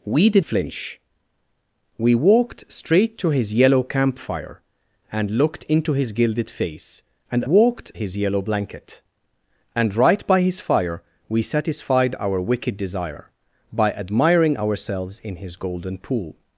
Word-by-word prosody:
We 190 +9 +5
did 200 -5 +4
flinch. 180 - -4 1.0
We 120 +1 +4
walked 215 - +3
straight 210 +7 +1
to 175 - +1
his 125 -8 0
yellow 130 +2 +5
campfire, 130 0 -3 0.5
and 105 -1 -2
looked 145 +8 0
into 155 0 +1
his 135 -4 0
gilded 115 0 0
face 75 -3 -5 0.3
and 120 0 0
walked 220 - +3
his 100 -3 -5
yellow 100 -1 0
blanket, 100 0 -6 0.7
and 110 -4 0
right 130 - +4
by 190 -1 +5
his 185 0 0
fire 85 -1 -1 0.3
we 115 +1 +1
satisfied 140 -3 +1
our 95 -3 -2
wicked 120 +2 -2
desire 90 -6 -6 0.4
by 110 -2 +2
admiring 150 - +3
ourselves 100 -2 -3
in 100 -4 -9
his 90 -1 -10
golden 95 0 -6
pool. 95 - -5
115 Hz, 140 wpm, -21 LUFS, 100-150 Hz, 1.0 s, We